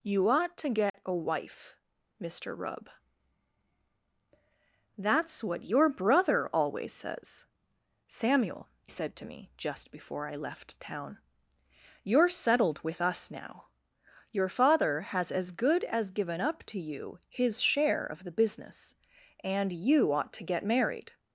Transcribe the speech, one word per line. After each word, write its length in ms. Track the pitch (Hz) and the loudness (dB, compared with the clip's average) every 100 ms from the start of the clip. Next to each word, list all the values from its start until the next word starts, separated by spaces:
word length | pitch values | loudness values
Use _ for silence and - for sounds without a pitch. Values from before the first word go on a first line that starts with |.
"You 260 | 208 202 190 | 0 2 4
ought 280 | 277 349 - | 4 2 -4
to 120 | 294 | -2
get 300 | 214 208 - | 0 0 -2
a 80 | - | -4
wife, 640 | 180 160 160 - - - _ _ _ _ _ | -4 -2 -4 -6 -18 -20 _ _ _ _ _
Mister 360 | 170 - - | -8 -8 -8
Rubb." 340 | 175 175 - - - _ _ _ _ _ _ _ _ _ _ _ _ _ _ _ _ _ _ _ - | -6 -8 -8 -14 -20 _ _ _ _ _ _ _ _ _ _ _ _ _ _ _ _ _ _ _ -4
"That's 460 | 196 269 330 - | 2 2 2 -4
what 180 | 208 170 | -4 -4
your 280 | 151 240 311 | 0 4 4
brother 580 | - 190 302 381 180 135 | 4 4 6 4 2 2
always 440 | - 147 - - | 2 2 0 -4
says. 540 | - - - - - - _ _ _ _ _ _ | -4 -6 -6 -8 -10 -12 _ _ _ _ _ _
'Samuel,' 600 | - 226 277 196 - - _ - | -2 2 2 0 -4 -14 _ -10
said 280 | - 156 - | -6 -4 -6
to 80 | |
me 280 | - 73 - _ | -12 -14 -18 _
just 340 | 151 139 - | -6 -4 -8
before 380 | 143 - 147 147 | -10 -8 -6 -6
I 80 | 147 | -6
left 420 | 131 160 - - | -8 -8 -12 -12
town, 360 | - 151 143 - _ _ _ _ _ _ - - | -8 -8 -8 -12 _ _ _ _ _ _ -20 -14
'you're 240 | - 247 349 | 2 6 6
settled 560 | - - 233 185 151 | 4 2 4 4 2
with 160 | 160 170 | -6 -2
us 300 | 175 175 - | -2 -2 -6
now; 380 | - - - - _ _ _ _ - _ | -8 -12 -16 -20 _ _ _ _ -20 _
your 200 | 208 190 | -2 0
father 500 | - 262 311 175 147 196 185 | 4 6 6 4 0 -2 -2
has 160 | 175 | 0
as 180 | - 185 | -2 -2
good 340 | 175 254 349 | 0 2 2
as 260 | - 233 196 | 0 -2 -2
given 320 | 190 175 170 | -2 -2 0
up 200 | 240 330 | -2 -2
to 140 | - 208 | -8 -8
you 400 | 156 143 98 - _ | -6 -6 -8 -12 _
his 320 | - 247 214 | 0 0 2
share 420 | - 277 294 175 | 2 4 2 0
of 200 | - 156 | -4 -8
the 80 | 185 | -6
business, 640 | 170 220 - - - - - _ _ - - | 2 2 2 -8 -8 -8 -10 _ _ -20 -10
and 300 | 190 196 196 | -4 -2 -2
you 400 | 175 202 302 180 | -2 2 4 4
ought 220 | 143 - | 2 -2
to 160 | - 165 | -8 -4
get 120 | 175 | -2
married.' 500 | 202 247 190 90 - _ _ | 2 2 2 -2 -12 _ _